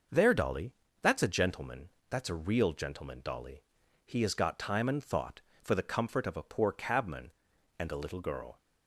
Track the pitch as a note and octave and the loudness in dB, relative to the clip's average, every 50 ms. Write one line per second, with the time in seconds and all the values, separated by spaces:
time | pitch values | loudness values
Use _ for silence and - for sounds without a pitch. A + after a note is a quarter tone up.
0 | _ _ - D#3 G3+ B3 A#3 - D#2 C2 C2+ C#2 F2 C3 _ _ _ _ _ _ | _ _ 4 6 6 6 6 4 2 0 -2 -4 -6 -8 _ _ _ _ _ _
1 | - - F3+ - D3+ G2+ - - F2+ F#2 - - C#2+ B1+ B1 B1+ D2+ - _ _ | 2 4 4 4 2 2 4 4 4 2 2 -4 -10 -10 -10 -12 -14 -18 _ _
2 | _ _ B2 C3 - - F2+ D#2+ D#2+ F#2 A2 B2 A2 F2 D2+ - D2+ C#2+ C#2+ - | _ _ -6 -4 -4 -4 -6 -4 -2 0 4 4 4 4 2 -2 -6 -6 -6 -8
3 | D2 C#2 B1+ B1+ - C#2 C2 B1 B1 C2 C2 - _ _ _ _ _ _ _ _ | -10 -12 -12 -8 -6 -6 -6 -6 -8 -12 -14 -16 _ _ _ _ _ _ _ _
4 | _ - - B2 A2+ G2 - - F#2+ E2 - - - - G2+ G#2+ A#2 C3 C#3 D3 | _ -4 0 0 0 0 2 0 0 0 0 -4 -4 -2 0 0 2 0 -2 -2
5 | - - - D#2+ B1 A#1+ - - _ _ _ _ _ - A2 F#2 - - - - | -2 0 0 0 0 -2 -12 -18 _ _ _ _ _ 0 0 0 0 0 -2 -2
6 | A#2 A2+ - C3+ - G2 E2+ E2 - _ - - A2 G2+ - - - - A#2+ C3 | -2 0 -2 -2 -2 -2 -4 -6 -8 _ 0 2 2 2 2 -2 -2 0 0 0
7 | A#2+ F2+ C#2+ B1 B1 - _ _ _ _ _ _ _ _ _ - F2 D#2+ D2+ D2 | 0 -2 -8 -8 -10 -14 _ _ _ _ _ _ _ _ _ -6 -4 -2 -2 -4
8 | D2 D#2 F2+ F#2 E2+ E2 C#2+ B1+ A#1 A1+ - _ _ _ _ _ _ | -4 -4 -6 -4 -4 -4 -4 -4 -6 -10 -14 _ _ _ _ _ _